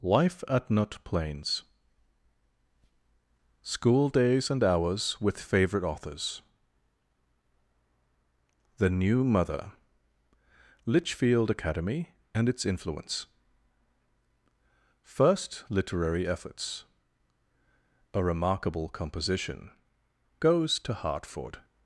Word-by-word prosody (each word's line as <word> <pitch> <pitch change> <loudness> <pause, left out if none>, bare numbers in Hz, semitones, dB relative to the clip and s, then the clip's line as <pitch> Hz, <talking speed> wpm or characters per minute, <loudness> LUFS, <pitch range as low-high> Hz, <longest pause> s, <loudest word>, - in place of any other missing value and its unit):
LIFE 175 +4 +3
AT 125 -3 0
NUT 105 -1 0
PLAINS. 75 -5 -2 2.0
SCHOOL 135 +4 +3
DAYS 130 -1 +4
AND 135 -3 +1
HOURS 90 +3 +2
WITH 100 -2 0
FAVORITE 95 0 +2
AUTHORS. 75 -3 -5 2.4
THE 95 - +4
NEW 95 +8 +3
MOTHER. 105 -10 +1 1.1
LITCHFIELD 120 -6 +3
ACADEMY 100 - -3 0.2
AND 115 +3 +2
ITS 125 0 -1
INFLUENCE. 90 -5 -4 1.8
FIRST 185 -1 +2
LITERARY 90 -4 -1
EFFORTS. - - -6 1.3
A 100 - +2
REMARKABLE 85 -2 -1
COMPOSITION. 85 +3 -4 0.7
GOES 160 -1 +4
TO - - -5
HARTFORD. - - -7
100 Hz, 75 wpm, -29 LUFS, 90-130 Hz, 2.4 s, DAYS